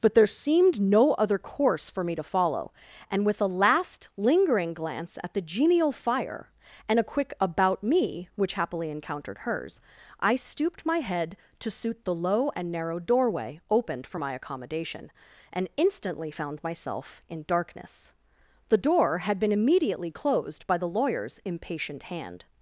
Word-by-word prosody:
But 220 -3 +4
there 220 -2 +9
seemed 325 - +5
no 215 +8 +6
other 210 -2 +2
course 275 +7 +1
for 185 - -4
me 170 -1 -2
to 155 - -5
follow, 175 -2 0 0.4
and 200 0 +1
with 210 0 +1
a 205 - +3
last 200 - +3
lingering 235 - +4
glance 160 +1 -6
at 175 - -9
the 200 - 0
genial 300 - +3
fire 245 0 -3 0.4
and 220 +1 +5
a - - +4
quick 280 +5 -3
about 190 +1 +2
me, 220 - +1
which 195 -3 0
happily 170 -1 -3
encountered 150 -1 -8
hers, - - -5 0.4
I 235 - +4
stooped 295 +7 -3
my 330 +1 +2
head 180 - -3 0.2
to 225 - -4
suit 230 +2 -5
the 180 -2 0
low 205 +11 +1
and 175 -1 -5
narrow 165 0 -4
doorway 230 - 0
opened 210 - 0
for - - -9
my 140 -5 -4
accommodation, 140 +4 -7 0.4
and 185 +1 -3
instantly 195 - 0
found 150 -1 -7
myself 165 0 -6
in 160 -2 -10
darkness. 175 -1 -3 0.6
The 220 - +6
door 300 - +3
had 195 +1 -1
been 210 -1 +2
immediately 225 - +2
closed 270 - -2
by 180 -2 +3
the 175 0 -3
lawyer's 240 +7 -1
impatient 165 -6 -6
hand. 90 - -10
195 Hz, 160 wpm, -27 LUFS, 165-240 Hz, 0.6 s, there